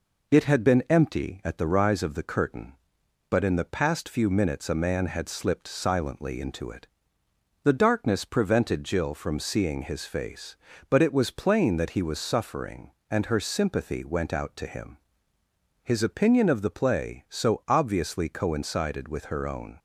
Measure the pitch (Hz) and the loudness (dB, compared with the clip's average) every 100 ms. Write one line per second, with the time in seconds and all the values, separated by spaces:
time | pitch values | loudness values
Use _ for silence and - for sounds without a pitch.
0 | _ _ _ 147 - 143 107 127 - 165 | _ _ _ 4 6 4 6 4 6 4
1 | 151 80 67 92 85 - 80 95 104 98 | 4 0 -6 -6 -8 -2 2 4 4 2
2 | 87 76 - - 76 62 58 - _ _ | -2 -4 -4 -2 -2 -4 -14 -18 _ _
3 | _ _ _ 92 98 87 - - 147 165 | _ _ _ 0 2 0 -2 -2 0 0
4 | - - 107 98 95 71 - 80 87 92 | -4 -2 0 2 0 -2 -4 -2 0 0
5 | 92 82 78 - 101 82 - - 95 90 | -2 -4 -8 -4 -2 -2 -6 -4 0 0
6 | 73 62 67 64 67 - 60 58 - _ | -2 -6 -8 -6 -8 -8 -12 -12 -20 _
7 | _ _ _ _ _ _ 143 131 214 240 | _ _ _ _ _ _ 0 4 2 2
8 | 120 95 - - 95 113 110 80 71 95 | 0 0 0 0 2 2 2 -4 -2 -2
9 | 73 76 85 73 - 110 87 69 76 76 | -2 -4 -4 -4 -2 0 0 -2 -6 -8
10 | - 78 57 - - - - - - 135 | -6 -8 -8 -12 -18 -20 -20 -20 0 4
11 | 160 135 117 - 180 220 147 82 85 104 | 4 2 0 0 0 4 4 2 0 -2
12 | 82 76 - 123 - 71 53 60 53 _ | -2 -4 -2 -2 -2 -10 -10 -12 -18 _
13 | _ 107 98 113 - - 202 - - 64 | _ -2 0 -2 0 0 0 0 -4 -8
14 | 65 85 85 73 73 - 78 62 57 65 | -2 -2 -2 -4 -6 -8 -10 -10 -14 -18
15 | _ _ _ _ _ _ _ _ - 113 | _ _ _ _ _ _ _ _ -4 0
16 | 110 - 214 247 202 120 101 - 131 90 | 0 2 4 6 4 2 0 0 0 0
17 | 58 62 _ - 120 107 - 143 131 95 | -2 -10 _ -2 0 0 2 0 2 -2
18 | 78 - 80 - 92 76 71 - 78 71 | -2 -4 -4 -2 -2 -2 -4 -4 -4 -6
19 | 64 73 - 73 69 67 57 58 | -8 -10 -6 -6 -4 -6 -10 -16